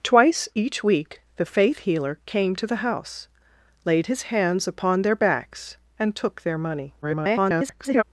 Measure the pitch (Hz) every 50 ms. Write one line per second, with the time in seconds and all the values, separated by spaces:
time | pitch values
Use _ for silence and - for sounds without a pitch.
0 | - - 247 233 247 330 330 - - - _ 226 208 277 - - - 208 202 147
1 | 156 _ - - _ _ _ - 175 - - - 196 240 302 - - 202 165 160
2 | 139 139 147 _ _ - - 208 196 185 190 - - 208 240 202 208 240 208 135
3 | - - - - - _ _ _ _ _ _ _ _ _ _ _ _ 175 165 165
4 | 165 - 262 254 - - 220 214 185 175 180 190 - 185 - - - 185 185 185
5 | 190 208 220 214 220 190 151 120 - _ - - - - - _ _ _ _ -
6 | 214 214 208 - - 202 _ - _ 175 160 160 160 165 156 143 135 143 _ _
7 | - 151 160 156 151 190 220 208 196 190 175 165 277 - - _ - 269 269 277
8 | - _